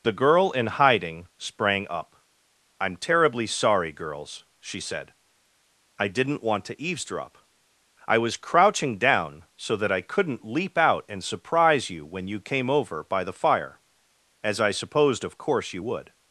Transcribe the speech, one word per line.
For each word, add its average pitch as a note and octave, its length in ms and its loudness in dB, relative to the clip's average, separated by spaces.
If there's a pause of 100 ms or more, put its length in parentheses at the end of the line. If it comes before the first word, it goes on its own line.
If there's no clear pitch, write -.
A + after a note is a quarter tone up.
The A2+ 80 2
girl D#3+ 400 4
in B2 140 -2
hiding F#2 600 2 (100)
sprang G2+ 500 0
up. E2 280 -8 (640)
"I'm F#2 180 -4
terribly D3+ 480 0
sorry, G2 460 0
girls," D2 540 -12 (140)
she - 200 -12
said. D#2 340 -10 (880)
"I G#2 80 0
didn't C3 340 -2
want G#2+ 240 -2
to - 160 -12
eavesdrop. A2 560 -8 (720)
I A2+ 100 4
was A#2 200 0
crouching E3 600 2
down F2+ 460 0 (140)
so - 180 -2
that G2 160 0
I F#2+ 80 2
couldn't C3+ 460 -2
leap D#3+ 320 -4
out B2 320 4
and G2 120 -8
surprise D#3+ 680 2
you D#2 160 -10
when F#2 220 -8
you G#2 120 -6
came C3 300 -4
over G#2+ 340 0
by F#2+ 220 -2
the F#2 80 -8
fire, G2+ 480 0 (600)
as G#2 180 -2
I G#2 120 4
supposed B2+ 540 0
of - 120 -10
course - 360 -2
you F#2 100 -8
would." G2 320 -8 (180)